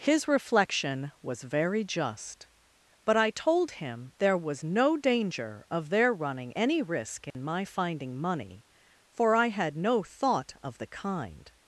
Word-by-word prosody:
His 300 +2 +3
reflection 190 - +2
was 125 -3 -7
very 160 - 0
just, 155 - -5 0.6
but 220 - +5
I 220 0 +6
told 325 +7 +1
him 125 -4 -10
there 195 -1 +4
was 155 -6 -4
no 250 - +3
danger 190 - -1
of 165 -2 -4
their 235 +5 +6
running 135 - -5
any 270 - +2
risk 165 - -5
in 130 -2 -10
my 170 +6 -3
finding 160 -10 -4
money, 130 - -5 0.5
for 225 -1 +4
I 235 +1 +5
had 185 -9 -2
no 220 +8 +2
thought 245 - -1
of 135 -4 -10
the - - -9
kind. 165 - -8
175 Hz, 155 wpm, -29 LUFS, 135-225 Hz, 0.6 s, I